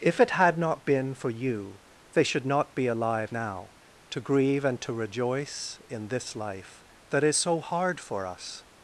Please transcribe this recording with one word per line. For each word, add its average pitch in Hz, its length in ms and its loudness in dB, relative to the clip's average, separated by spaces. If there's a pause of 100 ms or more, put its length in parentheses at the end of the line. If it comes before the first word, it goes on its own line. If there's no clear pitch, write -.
"'If 170 180 2
it 247 120 8
had 170 260 6
not 165 260 0
been 135 300 2
for 131 160 -4
you 113 500 -4 (340)
they 165 100 6
should 135 220 0
not 139 280 0
be 131 140 0
alive 113 440 -2
now, 107 400 -6 (400)
to 135 100 -6
grieve 139 420 2
and 127 200 0
to 123 100 -6
rejoice 120 960 -4
in 107 200 -10
this 123 260 -6
life, 104 500 -10 (240)
that 147 160 2
is 151 120 4
so 165 260 2
hard 175 400 -2
for 98 260 -6
us. - 380 -12 (180)